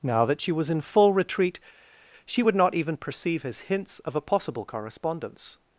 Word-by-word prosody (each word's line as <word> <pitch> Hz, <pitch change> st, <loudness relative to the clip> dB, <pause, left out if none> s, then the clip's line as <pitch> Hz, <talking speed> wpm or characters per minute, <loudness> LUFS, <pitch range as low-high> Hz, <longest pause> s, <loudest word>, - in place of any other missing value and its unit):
Now 115 Hz, -3 st, +3 dB
that 145 Hz, +3 st, 0 dB
she 180 Hz, -, 0 dB
was 160 Hz, -1 st, -1 dB
in 160 Hz, -2 st, 0 dB
full 205 Hz, +6 st, +6 dB
retreat, 185 Hz, -1 st, +1 dB, 0.7 s
she 245 Hz, -, +1 dB
would 225 Hz, -3 st, +4 dB
not 180 Hz, -1 st, +5 dB
even 165 Hz, -2 st, -1 dB
perceive 150 Hz, +3 st, -3 dB
his 130 Hz, +5 st, -8 dB
hints 195 Hz, 0 st, -3 dB
of 160 Hz, -1 st, -8 dB
a 150 Hz, -, 0 dB
possible 200 Hz, -1 st, -2 dB
correspondence. 115 Hz, +10 st, -7 dB
165 Hz, 185 wpm, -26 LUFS, 145-190 Hz, 0.7 s, full